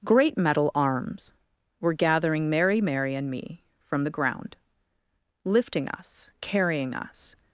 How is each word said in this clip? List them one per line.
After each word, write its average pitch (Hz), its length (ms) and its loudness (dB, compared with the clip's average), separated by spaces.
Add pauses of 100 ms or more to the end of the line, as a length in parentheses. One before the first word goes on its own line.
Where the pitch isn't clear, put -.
Great 269 320 4
metal 151 380 2
arms 135 580 -2 (480)
were 165 140 0
gathering 160 560 2
Mary 185 320 2
Mary 135 320 -2
and 135 160 -4
me - 340 -10 (160)
from 143 240 -2
the 147 60 0
ground. - 460 -4 (880)
Lifting 196 460 0
us; - 500 -14
carrying 160 540 0
us... - 420 -10 (180)